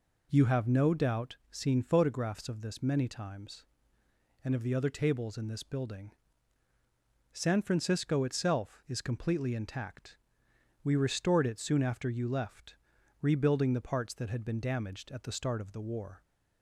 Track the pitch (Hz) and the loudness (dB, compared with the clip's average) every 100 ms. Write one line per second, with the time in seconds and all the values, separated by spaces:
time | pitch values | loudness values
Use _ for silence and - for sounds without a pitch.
0 | _ _ _ 143 123 127 110 127 147 165 | _ _ _ 4 6 4 4 4 4 4
1 | 135 113 127 - _ - 143 127 117 165 | 0 0 -6 -14 _ -4 2 2 4 4
2 | 151 117 113 104 - 110 107 - 131 143 | 4 0 -6 -6 -10 -8 -8 -4 0 0
3 | 123 - 98 98 104 - _ _ _ _ | -2 -4 -10 -10 -14 -18 _ _ _ _
4 | _ _ _ _ 131 131 117 127 139 - | _ _ _ _ -2 0 0 0 0 0
5 | 151 131 113 110 110 110 - 135 127 98 | 0 0 -4 -6 -6 -8 -8 -6 -6 -8
6 | 98 _ _ _ _ _ _ _ _ _ | -12 _ _ _ _ _ _ _ _ _
7 | _ _ _ - 165 196 - 180 - 180 | _ _ _ -4 2 2 2 0 2 -2
8 | - 147 131 - 180 147 98 - - 123 | 0 0 0 0 0 0 -2 -14 -8 -6
9 | - 117 - 170 135 117 107 131 101 - | -4 -2 0 0 0 -2 -4 -8 -10 -12
10 | - - _ _ _ _ _ _ 143 143 | -20 -20 _ _ _ _ _ _ 0 2
11 | 135 - 180 175 131 110 - 147 127 123 | 2 0 4 4 4 -2 0 2 2 0
12 | 127 120 120 135 110 - - - _ _ | -2 -2 -2 -2 -4 -10 -20 -20 _ _
13 | _ _ 143 151 143 143 135 123 - 135 | _ _ 2 4 4 4 4 2 0 -4
14 | 117 - 113 120 113 113 123 127 101 95 | -4 -8 -4 -4 -2 -2 -2 -4 -4 -10
15 | - 131 - - 131 117 98 110 107 117 | -12 -12 -10 -4 -2 -2 -4 -8 -6 -6
16 | 98 92 _ _ _ _ | -6 -14 _ _ _ _